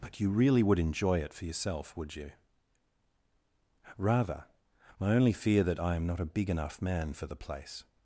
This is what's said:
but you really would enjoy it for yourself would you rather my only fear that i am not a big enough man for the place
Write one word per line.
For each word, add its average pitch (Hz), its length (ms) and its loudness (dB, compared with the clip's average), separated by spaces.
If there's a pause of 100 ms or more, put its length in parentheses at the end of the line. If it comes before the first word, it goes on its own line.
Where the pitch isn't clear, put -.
but - 180 -14
you 101 100 0
really 120 340 4
would 98 160 6
enjoy 87 400 2
it 73 140 -6
for - 120 -12
yourself 80 500 -8
would 78 200 -10
you 73 160 -12 (1700)
rather 98 480 0 (540)
my 98 140 2
only 123 180 6
fear 104 320 2
that 85 160 0
i 87 160 0
am 82 100 -2
not 85 140 -2
a 87 60 -2
big 98 240 -4
enough 80 320 -4
man 85 320 -2
for 76 140 -8
the 73 80 -10
place - 500 -12 (200)